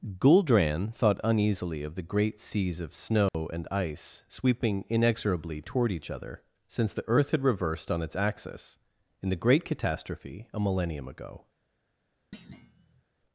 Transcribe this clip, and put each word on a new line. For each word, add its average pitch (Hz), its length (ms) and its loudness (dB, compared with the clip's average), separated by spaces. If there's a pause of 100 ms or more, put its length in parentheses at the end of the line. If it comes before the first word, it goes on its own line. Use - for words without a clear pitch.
Guldran 107 920 4
thought 104 280 2
uneasily 104 600 0
of 76 100 -6
the 92 80 -6
great 104 400 0
seas 90 400 -2
of 80 100 -6
snow 98 600 0
and 82 160 -4
ice 85 600 -4
sweeping 113 580 0
inexorably 95 760 0
toward 120 300 0
each 85 180 -4
other 62 320 -8 (280)
since 110 240 0
the - 140 -4
Earth 135 240 2
had 139 120 0
reversed 92 480 0
on 85 100 0
its 80 140 -4
axis - 640 -4 (420)
in 98 60 -2
the 92 80 2
great 123 300 2
catastrophe 85 880 -6
a 107 60 -4
millennium 87 500 0
ago. - 340 -12 (1900)